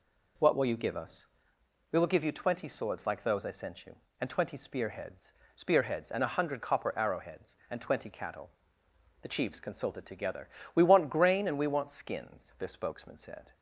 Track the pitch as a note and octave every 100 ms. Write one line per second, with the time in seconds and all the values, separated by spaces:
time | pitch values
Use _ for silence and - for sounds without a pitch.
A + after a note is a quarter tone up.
0 | _ _ _ _ D3+ C3+ C3 A#2 A2+ E2
1 | E2 - - _ _ _ _ _ _ E3
2 | E3+ F3 D3+ C#3+ F#3 F3+ C#3+ - A2 F2+
3 | - G#2 A2+ G2+ G2+ - F#2+ - - -
4 | _ _ - - F3 C3+ - C3 A2 -
5 | E2 F#2 - _ _ - - D#3 B2 E2+
6 | - A#2 B2+ - E3+ B2+ - C#3 - -
7 | A2 F2+ F2 D#2 - - _ A#2+ - C3
8 | A2 - F2+ D#2+ C#2+ _ _ _ _ _
9 | _ _ - - A#2 - - G2 G#2+ F#2+
10 | - F#2 G2 D2 - - - - E3 F#3+
11 | D3 D#3 F3+ F#3+ G3+ C#3+ D3 C#3+ C#3+ -
12 | - E2+ A#1+ - - - F#2 - E2+ D#2
13 | - - - - - _